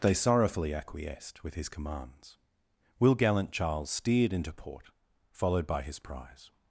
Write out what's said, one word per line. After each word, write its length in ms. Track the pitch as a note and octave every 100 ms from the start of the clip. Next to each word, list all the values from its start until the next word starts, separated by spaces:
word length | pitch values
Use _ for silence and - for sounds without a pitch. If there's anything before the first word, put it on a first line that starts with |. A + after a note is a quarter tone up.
They 120 | G2+
sorrowfully 600 | F#2 B2 A#2+ G#2+ - D#2
acquiesced 680 | D2+ - D2+ D#2 C#2 - -
with 100 | D#2+
his 160 | - D2+
commands, 680 | - D2+ D2 B1+ C2 - - _ _ _ _ _ _
will 160 | B2
gallant 360 | B2 A2+ G#2 F#2+
Charles 380 | - E2+ D2+ D2
steered 440 | - - A#2+ A2+
into 200 | F#2 D#2+
port, 380 | D2 - C2+ - _ _ _ _
followed 340 | - F#2 F2+
by 160 | D#2 D2+
his 180 | C2+ -
prize. 520 | - C2 - - - _ _